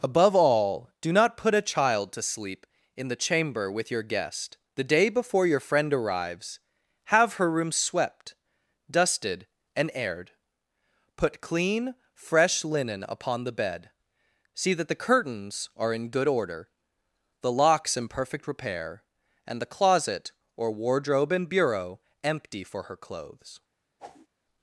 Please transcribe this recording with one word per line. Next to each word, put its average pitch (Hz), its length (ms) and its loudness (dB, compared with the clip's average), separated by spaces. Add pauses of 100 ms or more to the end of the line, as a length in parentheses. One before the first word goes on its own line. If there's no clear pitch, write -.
Above 170 320 4
all, 110 540 4 (100)
do 160 140 0
not 226 240 4
put 214 160 2
a 208 80 4
child 120 500 0
to 113 120 -8
sleep 98 420 -6 (320)
in 131 100 -6
the 123 80 -2
chamber 135 560 0
with 110 200 -4
your 117 100 -2
guest. 104 560 -6 (180)
The 131 80 -2
day 151 240 4
before 208 360 0
your 156 140 4
friend 147 340 0
arrives, 90 680 -4 (460)
have 220 280 4
her 175 160 2
room 165 220 -2
swept, - 640 -2 (520)
dusted, 113 600 0 (260)
and 147 200 0
aired; 92 360 -6 (840)
put - 240 -2
clean, 208 560 -2 (180)
fresh - 500 2
linen 123 440 -2
upon 120 340 -4
the 123 80 -4
bed, 95 400 -6 (640)
see - 180 -2
that 165 140 -2
the - 160 -4
curtains 120 760 -2
are 113 160 0
in 113 180 -6
good 131 180 2
order, 92 400 -2 (720)
the 123 100 0
locks 151 460 4
in 120 100 -4
perfect 135 400 -6
repair, 95 560 -8 (460)
and 117 120 -8
the 120 60 -4
closet 170 640 2 (260)
or 113 140 -2
wardrobe 135 640 0
and 180 160 -2
bureau 110 500 -2 (240)
empty 143 400 -6
for 92 220 -10
her 92 120 -12
clothes. - 600 -14 (1040)